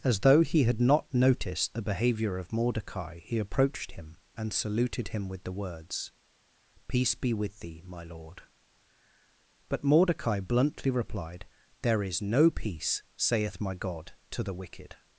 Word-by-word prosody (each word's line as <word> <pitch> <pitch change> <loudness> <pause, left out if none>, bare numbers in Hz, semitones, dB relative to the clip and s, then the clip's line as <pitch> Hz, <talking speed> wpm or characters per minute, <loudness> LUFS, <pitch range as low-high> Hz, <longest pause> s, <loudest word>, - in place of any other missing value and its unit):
As 120 -7 +2
though 135 +4 +8
he 160 -3 +4
had 120 0 +1
not 140 +4 +4
noticed 125 -9 +2
the 115 - -3
behavior 110 -1 0
of 90 -1 -10
Mordecai, 105 -7 -3
he 115 - -3
approached 135 +6 0
him, 80 0 -15 0.2
and 110 -1 -5
saluted 110 0 -1
him 100 -2 -5
with 95 -1 -9
the - - -6
words: 90 -4 -6 0.8
"Peace 125 -1 +2
be 120 -3 -1
with 105 0 -5
thee, 85 -1 -12
my 90 -2 -11
lord!" 80 0 -14 1.3
But - - -3
Mordecai 145 - +4
bluntly 125 +8 +1
replied: 100 -9 -4 0.4
"There 115 -3 +2
is 95 -4 -1
no 125 +11 +5
peace, 105 - -2
saith 105 -3 0
my 95 -2 -3
God, 90 -3 -7 0.2
to - - -3
the 100 -4 -5
wicked." 90 -1 -13
105 Hz, 155 wpm, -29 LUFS, 90-120 Hz, 1.3 s, though